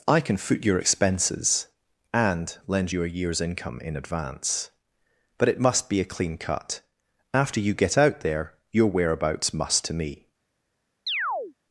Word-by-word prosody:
"I 155 - +7
can 115 -11 -1
foot 95 - -1
your 95 -4 +4
expenses, 95 -1 +3 0.5
and 95 -8 +1
lend 95 -2 -1
you 90 -2 -1
a - - -2
year's 85 -1 -2
income 85 -8 -6
in 80 -2 -7
advance. 70 -1 -3 0.7
But - - +4
it - - +2
must 125 0 +3
be 100 -1 +2
a 90 - -3
clean 85 -3 -4
cut; - - -5 0.5
after 135 -3 +2
you 105 -1 +1
get 100 +7 +2
out 145 0 +5
there 80 0 -3 0.2
your 110 -1 +5
whereabouts 80 -4 +1
must - - +2
to - - -4
me." 75 -4 -7
90 Hz, 155 wpm, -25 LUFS, 80-110 Hz, 0.7 s, I